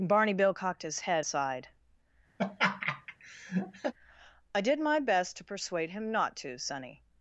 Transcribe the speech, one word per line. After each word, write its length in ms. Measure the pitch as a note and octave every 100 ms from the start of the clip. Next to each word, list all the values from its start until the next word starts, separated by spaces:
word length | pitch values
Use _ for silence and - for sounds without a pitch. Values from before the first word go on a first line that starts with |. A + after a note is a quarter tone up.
Barney 300 | F3+ G#3 G#3+
Bill 220 | F#3+ G3
cocked 280 | F#3 F#3 F3
his 180 | D#3+ -
head 260 | - E3
side. 460 | D3 D3 C3+ B2+ - _ _ _ _ _ _ _ G3 - G3 - - - - - - - - F#3 - - C#4 - - - - _ _
"I 60 | G3+
did 200 | G#3 D4
my 200 | D4+ D4+
best 380 | B3+ F#3 F3+ -
to 80 | F3+
persuade 460 | G3+ - F3 D#3+
him 200 | G3 A3
not 240 | A3 D#3 -
to, 140 | C#3+ B2+
sonny." 460 | - C#3 B2+ A2 _ _